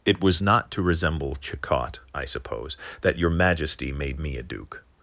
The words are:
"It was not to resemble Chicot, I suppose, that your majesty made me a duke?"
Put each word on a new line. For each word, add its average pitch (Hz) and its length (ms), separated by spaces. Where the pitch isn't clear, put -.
"It 101 160
was 95 220
not 101 300
to 101 120
resemble 80 520
Chicot, - 640
I 69 100
suppose, - 520
that 85 180
your 85 120
majesty 82 600
made 69 260
me 71 180
a 57 60
duke?" 50 420